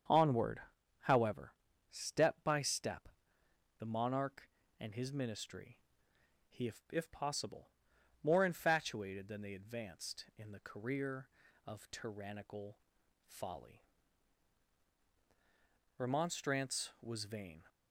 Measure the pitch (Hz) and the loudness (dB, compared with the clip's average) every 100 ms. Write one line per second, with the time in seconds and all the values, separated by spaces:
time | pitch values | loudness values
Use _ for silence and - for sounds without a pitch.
0 | - 151 156 120 110 113 - _ _ _ | 8 8 10 6 2 -2 -12 _ _ _
1 | - 131 110 73 67 _ _ _ _ - | 6 6 6 0 -12 _ _ _ _ -10
2 | - - 156 - - 147 131 - 113 85 | -6 4 4 4 0 2 2 -2 -2 -6
3 | - _ _ _ _ _ _ _ 113 110 | -12 _ _ _ _ _ _ _ -2 0
4 | 120 131 139 - - _ _ _ 113 107 | 2 2 -2 -6 -20 _ _ _ -8 -4
5 | 127 143 123 104 - 95 101 - _ _ | -4 -2 -4 -4 -10 -12 -14 -20 _ _
6 | _ _ _ _ _ - 120 - _ - | _ _ _ _ _ -6 -6 -6 _ -4
7 | - - 143 147 98 - - _ _ _ | -4 -6 -4 -4 -6 -10 -18 _ _ _
8 | _ _ 147 175 190 160 170 160 - 110 | _ _ 4 6 6 2 2 2 2 -6
9 | 95 98 98 104 101 95 104 117 104 76 | -6 -8 -8 -8 -6 -10 -8 -8 -8 -10
10 | - - - - 107 101 - 104 113 139 | -10 -10 -14 -16 -14 -14 -12 -8 -4 -2
11 | 135 131 131 _ - _ - 107 - - | -2 -6 -12 _ -20 _ -12 -12 -12 -8
12 | 117 104 101 104 - 104 101 - _ _ | -8 -8 -8 -8 -10 -10 -10 -14 _ _
13 | _ _ _ - 95 78 58 - _ _ | _ _ _ -8 -8 -8 -12 -20 _ _
14 | _ _ _ _ _ _ _ _ _ _ | _ _ _ _ _ _ _ _ _ _
15 | _ _ _ _ _ _ _ _ _ - | _ _ _ _ _ _ _ _ _ -6
16 | 127 139 170 - 147 135 135 - - - | 0 0 0 -2 0 0 0 -4 -6 -10
17 | 113 113 104 107 92 80 - _ _ | -8 -6 -6 -8 -10 -14 -20 _ _